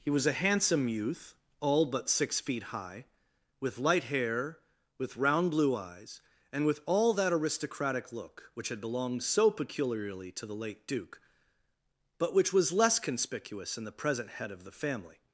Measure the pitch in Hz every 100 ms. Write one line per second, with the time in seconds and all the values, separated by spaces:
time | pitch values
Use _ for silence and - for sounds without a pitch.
0 | - 143 135 135 190 202 - 160 123 110
1 | 107 175 - - _ _ 147 147 151 123
2 | - - 147 - - 117 101 110 92 98
3 | - _ _ _ _ _ 135 117 147 175
4 | 131 139 117 117 143 165 _ _ _ _
5 | 131 113 139 156 180 156 143 117 90 90
6 | 107 - _ _ _ 139 151 147 - 190
7 | 233 202 190 170 151 - 147 - 139 127
8 | - 117 90 - - - 107 113 113 123
9 | 127 123 - - 214 208 139 - 131 113
10 | 101 95 92 - 107 104 110 98 - 131
11 | 85 - _ _ _ _ _ _ _ _
12 | _ _ 170 190 180 190 170 180 226 -
13 | - 120 - 117 - 101 90 - 107 -
14 | 151 123 104 - 113 95 92 - 147 123
15 | 82 - _